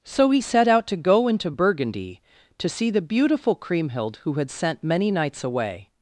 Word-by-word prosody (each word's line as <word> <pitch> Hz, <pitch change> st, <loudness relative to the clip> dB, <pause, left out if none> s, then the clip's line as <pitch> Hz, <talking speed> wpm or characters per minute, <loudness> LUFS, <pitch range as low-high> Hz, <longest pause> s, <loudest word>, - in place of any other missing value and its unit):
So 270 Hz, 0 st, +3 dB
he 275 Hz, 0 st, +4 dB
set 235 Hz, 0 st, +3 dB
out 230 Hz, 0 st, +5 dB
to 200 Hz, -, -3 dB
go 195 Hz, +7 st, +4 dB
into 210 Hz, -7 st, -1 dB
Burgundy 125 Hz, -, -2 dB, 0.4 s
to 175 Hz, -, -2 dB
see 230 Hz, +6 st, -2 dB
the 210 Hz, -2 st, +1 dB
beautiful 250 Hz, -, +1 dB
Kriemhild 130 Hz, -, -4 dB
who 155 Hz, -, -5 dB
had 145 Hz, -2 st, -3 dB
sent 160 Hz, +1 st, -4 dB
many 170 Hz, +6 st, +1 dB
knights 155 Hz, -6 st, -3 dB
away. 110 Hz, -6 st, -5 dB
170 Hz, 190 wpm, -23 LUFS, 135-225 Hz, 0.4 s, out